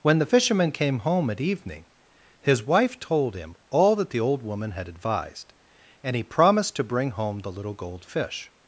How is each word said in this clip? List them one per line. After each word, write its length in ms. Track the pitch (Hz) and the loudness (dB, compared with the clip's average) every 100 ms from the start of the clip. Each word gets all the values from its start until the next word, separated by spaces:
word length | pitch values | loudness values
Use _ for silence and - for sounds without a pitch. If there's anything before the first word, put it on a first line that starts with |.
When 160 | 151 156 | 4 2
the 140 | 151 | 4
fisherman 420 | 247 - 202 170 | 4 4 2 2
came 280 | - 143 131 | 0 -2 0
home 300 | 123 180 135 | 0 0 0
at 120 | 104 | -2
evening 460 | 160 202 95 76 - _ _ _ _ _ | -4 -4 -8 -14 -18 _ _ _ _ _
his 240 | - 127 | 0 2
wife 380 | 113 180 247 - | 4 2 2 -4
told 340 | - 160 131 | -2 0 0
him 220 | 95 80 85 _ | -4 -12 -16 _
all 280 | 139 196 214 | 4 4 4
that 140 | 185 | 0
the 100 | 120 | 0
old 220 | 117 139 | 0 -2
woman 280 | 113 104 110 | -4 -6 -6
had 160 | 90 87 | -8 -10
advised, 680 | 85 113 101 76 - - _ _ _ - _ | -6 -2 -2 -4 -14 -20 _ _ _ -20 _
and 100 | 131 | -6
he 80 | 123 | -4
promised 540 | 110 - 175 208 190 - | -2 4 6 6 0 -4
to 80 | |
bring 260 | 110 120 135 | -2 -2 -2
home 300 | 110 107 104 | -2 -4 -4
the 100 | 98 | -8
little 240 | 92 101 | -8 -10
gold 300 | 98 87 90 | -10 -10 -12
fish. 480 | - 165 127 - - _ | -8 -6 -6 -8 -14 _